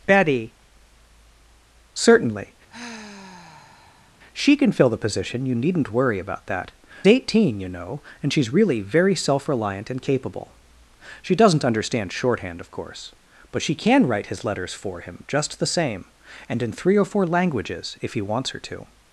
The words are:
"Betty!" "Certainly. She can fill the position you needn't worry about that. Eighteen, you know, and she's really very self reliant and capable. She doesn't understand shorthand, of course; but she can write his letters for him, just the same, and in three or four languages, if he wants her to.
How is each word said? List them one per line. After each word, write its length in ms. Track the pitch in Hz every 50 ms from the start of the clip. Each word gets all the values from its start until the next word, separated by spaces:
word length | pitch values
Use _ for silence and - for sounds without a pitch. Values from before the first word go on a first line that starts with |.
| -
"Betty!" 480 | - 196 196 185 160 139 120 110 110 _ _ _ _ _ _ _ _ _ _ _ _ - _ _ - _ _ _ _ _ _ _ _ _ _ _ _ _
"Certainly. 600 | - - 233 233 - - 120 107 101 - - _ _ - _ - 240 240 240 226 220 214 208 202 196 196 190 185 180 175 170 - - - - - - - - _ _ _ _ _ _ - -
She 260 | _ - - 277 285
can 160 | 285 285 220
fill 180 | - - 147 123
the 60 | 110
position 500 | 98 - 104 - 98 90 - - 120 135
you 80 | 131 127
needn't 360 | 117 123 170 185 170 127 -
worry 280 | 104 120 135 127 107 92
about 260 | 87 98 - - -
that. 260 | - 101 90 - - _ _ - _ - - -
Eighteen, 540 | 190 226 262 - - - 220 220 151 107 98
you 80 | 95 92
know, 340 | 90 87 87 92 127 143 - - - -
and 120 | - 143 -
she's 220 | 160 131 110
really 280 | 127 196 226 190 131 110
very 340 | 98 101 104 160 185 196 190
self 320 | - - - 135 139 -
reliant 440 | - 143 117 107 101 98 98 110 -
and 100 | 131 127
capable. 540 | - - 135 127 - 98 - - - - - _ _ _ - - - _ _ _ - - - -
She 140 | - - 185
doesn't 320 | 160 226 208 165 147 -
understand 460 | 127 110 110 101 - - 120 101 87
shorthand, 500 | - - - 127 117 98 98 90 85 85
of 80 | 98 -
course; 420 | - - 85 80 80 - - - - _ _ _ _ - - -
but 100 | - -
she 140 | - - 151
can 320 | - - 214 254 285 220
write 220 | 131 110 101 - -
his 140 | 107 -
letters 300 | - 110 98 95 90 87
for 280 | - - - 101 90 85
him, 240 | - 90 87 - - -
just 320 | - 143 147 - - -
the 60 | 175
same, 400 | - - 180 165 127 107 87 - - _ _ _ - - - - -
and 140 | 123 117
in 100 | 123 113
three 240 | - - - 175 202
or 80 | 208 196
four 220 | - - 202 190
languages, 720 | 165 170 175 185 180 151 107 - - 92 82 - - - -
if 140 | - - -
he 80 | 113
wants 280 | 98 98 107 123 135 -
her 100 | - -
to. 260 | - - 98 92 - - _ _ _ _